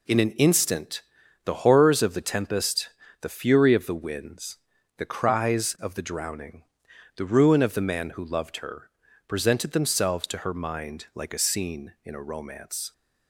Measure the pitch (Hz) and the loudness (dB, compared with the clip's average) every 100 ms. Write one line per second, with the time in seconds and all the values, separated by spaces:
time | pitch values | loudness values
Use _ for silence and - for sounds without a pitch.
0 | - 117 110 - 151 175 - 78 - - | 2 2 2 4 4 4 0 -4 -6 -14
1 | _ _ _ _ - 85 123 135 151 139 | _ _ _ _ -8 2 6 8 6 4
2 | 104 90 - 104 101 101 - - - _ | 0 -2 -4 -6 -4 -4 -2 -4 -8 _
3 | - _ - - 120 139 139 113 - 85 | -20 _ -12 -4 4 6 6 4 0 -8
4 | 78 73 - 85 - - _ _ _ _ | -6 -10 -12 -16 -16 -16 _ _ _ _
5 | - - 117 110 117 113 107 - 104 98 | -10 -2 0 2 0 0 -2 -6 -10 -10
6 | 85 82 80 78 71 85 _ _ _ - | -8 -10 -10 -12 -14 -18 _ _ _ -20
7 | - - 92 120 151 151 123 104 95 85 | -20 -10 2 6 6 6 2 0 -2 -2
8 | 82 - 82 82 80 - - - _ _ | -6 -10 -6 -6 -6 -10 -12 -14 _ _
9 | _ _ _ 101 107 120 147 156 151 - | _ _ _ 0 2 2 0 -2 -2 0
10 | 95 90 - 95 95 87 82 80 76 78 | 0 -2 -6 -6 -6 -6 -6 -8 -10 -14
11 | - 76 76 76 - 104 90 78 71 _ | -16 -12 -10 -4 -2 -2 -4 -8 -12 _
12 | - 73 71 78 71 69 - - - _ | -14 -12 -10 -10 -12 -16 -14 -12 -12 _
13 | _ _ | _ _